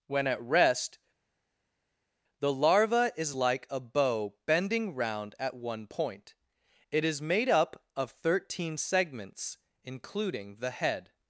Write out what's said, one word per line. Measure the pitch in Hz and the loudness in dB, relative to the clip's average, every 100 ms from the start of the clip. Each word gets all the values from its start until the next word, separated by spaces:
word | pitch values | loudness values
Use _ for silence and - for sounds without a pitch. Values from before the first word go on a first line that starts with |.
| _ | _
When | 139 135 | 0 0
at | 123 | -2
rest, | 120 160 151 123 - - _ _ _ _ _ _ _ _ _ _ _ _ _ _ | 2 6 6 4 -4 -12 _ _ _ _ _ _ _ _ _ _ _ _ _ _
the | 143 | -2
larva | 135 151 190 214 233 240 | 2 6 6 6 2 0
is | - 156 | -2 -6
like | 139 123 131 - | 0 0 0 -4
a | 135 | -8
bow | 123 147 135 113 104 _ - | -2 2 2 2 -4 _ 0
bending | 165 190 226 220 | 0 2 -2 -2
round | 131 117 107 104 - | -4 -4 -4 -8 -6
at | 131 | -6
one | 127 120 110 107 | -6 -8 -8 -8
point. | - 143 101 - _ _ _ _ _ _ | -4 -4 -4 -18 _ _ _ _ _ _
It | 156 | 0
is | 160 147 | 0 -2
made | 156 190 262 | -2 0 4
up | 175 165 - _ | 4 2 -4 _
of | - 135 | -6 -6
thirteen | _ 165 190 - - 165 156 | _ 0 0 -2 -8 -6 -6
segments, | - 185 175 127 98 - - - _ _ | 0 0 0 -6 -12 -12 -14 -14 _ _
including | - 127 - 202 214 123 101 101 | -14 -14 -8 -4 -4 -4 -10 -8
the | 123 | -8
head. | - 156 101 90 _ | -2 -2 -2 -8 _